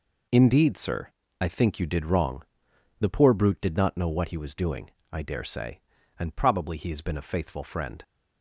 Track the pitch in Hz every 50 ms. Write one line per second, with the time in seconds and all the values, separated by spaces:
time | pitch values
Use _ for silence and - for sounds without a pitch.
0 | _ _ _ _ _ _ - 123 131 120 120 143 160 143 - - - - 62 50
1 | - - _ _ _ _ _ _ 90 87 - - 123 107 - - 90 76 85 85
2 | 76 78 92 90 80 65 64 67 - _ _ _ _ _ _ _ _ _ _ _
3 | 104 95 - - 147 135 117 92 104 101 95 _ - 95 80 95 95 92 _ 87
4 | 90 82 78 85 85 - - 80 73 71 - - 92 85 71 - 50 - _ _
5 | _ _ - 80 73 - 73 64 - - - - 57 58 - _ _ _ _ _
6 | _ _ _ _ 87 82 - - - 131 104 92 80 78 82 76 - 87 78 73
7 | - 85 78 73 - - - 87 80 - - 76 71 - - 87 73 64 - -
8 | - _ _ _ _ _ _ _